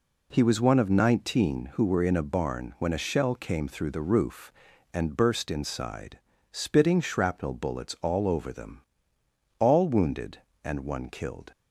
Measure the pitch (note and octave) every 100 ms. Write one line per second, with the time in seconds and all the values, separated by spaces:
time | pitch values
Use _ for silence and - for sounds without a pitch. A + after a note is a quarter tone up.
0 | _ _ _ - A#2 G#2+ B2+ C3 G2 G2
1 | A2+ A2+ - C3 F2 B1+ C2 - G#2 F#2
2 | F2+ F2+ D2 F#2 D2+ B1 B1 - F2 D#2+
3 | - C#3 C3 A#2+ - E2+ D2 - D#2 D#2+
4 | D#2 A2+ C2 - - _ - _ _ F2
5 | E2 D2 A#2 A2+ - D2+ C#2+ - A#1+ G#1+
6 | G#1+ - _ _ _ - - D3+ D#3 F3+
7 | - - F#2 - C#2 B1+ C#2+ B1 - -
8 | E2 F2+ G2+ D#2+ C2 B1 A1 - _ _
9 | _ _ _ _ _ _ A#2 D#3 F3+ A#2
10 | D#2+ B1+ A1 - _ _ - D2 C2+ C2+
11 | B1+ - C#2+ G1+ - _ _